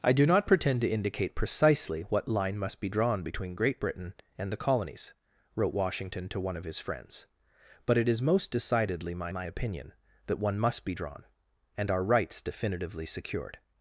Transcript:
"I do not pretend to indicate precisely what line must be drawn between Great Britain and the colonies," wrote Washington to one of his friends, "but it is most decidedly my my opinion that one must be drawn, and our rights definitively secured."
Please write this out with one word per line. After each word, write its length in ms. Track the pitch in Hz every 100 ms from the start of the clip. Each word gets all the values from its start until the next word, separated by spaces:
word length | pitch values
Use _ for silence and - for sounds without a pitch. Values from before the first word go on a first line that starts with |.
"I 100 | 127
do 120 | 131
not 220 | 143 185 -
pretend 340 | 190 143 127
to 80 | 113
indicate 460 | 107 101 - 92
precisely 640 | - 104 - 156 147 - 80
what 240 | - 104 -
line 300 | 107 95 101
must 220 | 95 -
be 100 | 98
drawn 320 | 101 120 101
between 340 | 82 - 92
Great 240 | 90 - -
Britain 360 | 98 - 87 - _ -
and 140 | 98
the 60 | 104
colonies," 560 | - 127 85 - - _ _ _ _
wrote 200 | - 98
Washington 520 | 82 92 - 95 - 92
to 100 | 101
one 180 | 92 87
of 60 |
his 160 | 85 78
friends, 480 | - 69 - - - _ _ _ - -
"but 120 | - 120
it 120 | 117
is 120 | 117
most 280 | 135 190 -
decidedly 640 | 120 - 117 104 85 82
my 180 | 87 87
my 160 | 92
opinion 480 | 90 - 120 82 - _ _ _ -
that 120 | -
one 200 | 104 101
must 260 | 120 -
be 100 | -
drawn, 320 | 87 78 71 - _ _ _ _ -
and 120 | 101
our 140 | 92
rights 380 | 95 120 82 -
definitively 640 | - - 107 87 85 82 80
secured." 520 | - - 90 57 - _ _